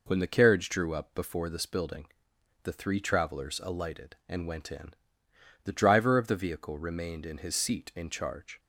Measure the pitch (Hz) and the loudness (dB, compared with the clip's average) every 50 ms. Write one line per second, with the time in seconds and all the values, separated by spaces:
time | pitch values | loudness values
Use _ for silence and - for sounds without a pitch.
0 | _ - 95 92 90 - - - 120 117 104 87 85 - - 92 87 82 80 76 | _ 0 0 0 0 0 6 8 8 8 8 6 2 -4 -2 -2 -2 -2 -2 -6
1 | - _ _ - 87 - - 87 85 85 82 82 - - - 95 85 - 80 78 | -6 _ _ -6 -6 -4 -4 -4 -4 -4 -4 -6 -6 -4 -2 -4 -4 -4 -8 -12
2 | 73 _ _ _ _ _ _ _ _ _ _ _ _ 90 - - - 101 98 98 | -14 _ _ _ _ _ _ _ _ _ _ _ _ -10 -8 -6 -2 -2 -2 -2
3 | - - 101 90 80 78 76 73 69 71 - - - 95 90 87 85 82 80 - | 0 2 2 2 2 0 -4 -8 -8 -6 -8 -8 -6 -6 -4 -4 -4 -6 -6 -10
4 | - - - _ _ - 85 90 85 85 82 82 - - - 69 - - - _ | -14 -18 -20 _ _ -8 -6 -6 -4 -6 -8 -8 -8 -10 -12 -12 -12 -16 -18 _
5 | _ _ _ _ _ _ _ _ - - - _ _ 98 98 - 107 98 104 110 | _ _ _ _ _ _ _ _ -20 -20 -20 _ _ -8 0 6 8 8 8 8
6 | 110 127 127 127 113 113 110 90 95 87 80 - - - 76 73 80 85 85 85 | 6 6 4 4 4 0 -2 -2 0 -4 -4 -6 -8 -10 -8 -6 -6 -6 -4 -4
7 | 85 85 82 80 78 80 80 - - 87 - - - - 117 92 - - _ 87 | -6 -6 -8 -8 -8 -10 -10 -8 -6 -4 -2 -2 0 0 -2 -4 -4 -10 _ -10
8 | 85 80 - - 87 67 - 69 - - - - _ | -8 -8 -6 -4 -4 -4 -6 -8 -14 -16 -20 -18 _